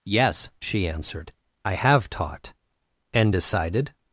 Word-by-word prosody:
"Yes," - - +3
she 100 -5 -2
answered, 80 -1 -7 0.3
"I 95 - -2
have 130 +3 +3
taught." - - -8 0.6
"And 110 -3 +4
decided?" 95 - +1
100 Hz, 115 wpm, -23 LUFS, 85-115 Hz, 0.6 s, And